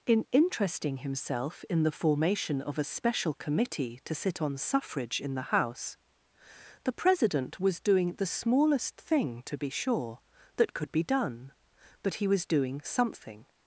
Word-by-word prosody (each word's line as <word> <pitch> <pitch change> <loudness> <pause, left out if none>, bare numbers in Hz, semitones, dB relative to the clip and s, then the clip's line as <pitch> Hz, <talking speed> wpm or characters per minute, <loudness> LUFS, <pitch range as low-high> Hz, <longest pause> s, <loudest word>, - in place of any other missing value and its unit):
In 225 -2 +5
interesting 200 - +2
himself 135 +1 -4
in 165 -2 +2
the 155 - +3
formation 155 -1 +1
of 145 +2 -6
a 150 - 0
special 225 - 0
committee 145 - -2
to 160 - -3
sit 180 +3 -2
on 145 -3 -1
suffrage 135 - -1
in 140 -1 -5
the 130 -1 -5
House, 120 +2 0 0.9
the 255 - +1
President 225 - +2
was 190 -2 +1
doing 185 -4 +3
the 195 - -2
smallest 265 - +2
thing, 135 - -1
to 145 +3 -6
be 140 -2 -3
sure, 135 - -2 0.4
that - - +3
could - - -6
be 160 - +2
done, 135 - -2 0.5
but 195 - 0
he 205 -2 0
was 195 -3 +2
doing 140 -3 +1
something. 145 - -2
160 Hz, 160 wpm, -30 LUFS, 135-225 Hz, 0.9 s, In